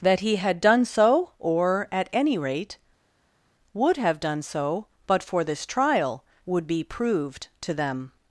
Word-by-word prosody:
That 185 0 +4
he 215 0 +1
had 185 -3 -1
done 225 +6 +6
so, 240 +10 +4
or, 180 +4 +1
at 185 -1 -2
any 270 +3 +2
rate, 145 +4 -5 1.0
would 280 - +2
have 165 -10 +1
done 150 -1 -3
so, 155 +7 -4 0.2
but 190 -1 +2
for 175 -3 -1
this 155 -1 -5
trial, 275 +4 +1 0.2
would 175 -3 -2
be 165 -1 -2
proved 155 - -3
to 170 - -4
them. 130 -3 -4
185 Hz, 160 wpm, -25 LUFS, 155-220 Hz, 1.0 s, done